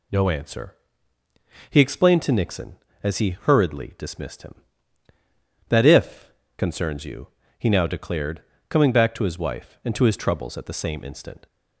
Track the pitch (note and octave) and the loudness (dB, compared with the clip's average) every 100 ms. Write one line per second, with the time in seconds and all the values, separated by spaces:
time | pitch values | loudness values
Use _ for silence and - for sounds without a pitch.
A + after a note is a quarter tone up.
0 | _ G2 F#2+ D2+ - - F#2+ _ _ _ | _ 0 0 -2 -6 -12 -12 _ _ _
1 | _ _ _ _ _ - - D3+ C3 - | _ _ _ _ _ -20 2 2 4 4
2 | F3+ F3 - A2+ F2 - G#1+ - _ _ | 4 4 2 0 -2 -8 -14 -16 _ _
3 | G2+ - G2+ F2+ - C3+ F2 C#2+ A#1 - | -6 -2 -4 -2 2 4 2 -4 -12 -12
4 | D#2 - C#2 - - - _ _ _ _ | -12 -10 -12 -12 -20 -20 _ _ _ _
5 | _ _ _ _ _ _ _ A2+ B2+ D#3+ | _ _ _ _ _ _ _ 4 6 6
6 | - - _ _ _ - F#2 - E2 D2 | 4 -20 _ _ _ -6 -6 -4 -6 -6
7 | D2 A1+ - _ _ _ A#2 G2+ E2 E2+ | -10 -14 -16 _ _ _ 0 2 0 -4
8 | - E2 D2 E2 _ _ _ D#3 C#3+ A#2 | -6 -6 -4 -8 _ _ _ 2 4 4
9 | A2+ - G2+ E2+ D#2+ A#1+ - _ A#2+ A2+ | 2 0 -6 -4 -6 -8 -14 _ -8 0
10 | A#2+ G#2 - E2 A#1+ - - E2+ E2 D2+ | 0 2 -2 -4 -6 -10 -10 -8 -6 -6
11 | C#2+ C#2+ - - _ _ _ _ | -10 -14 -16 -18 _ _ _ _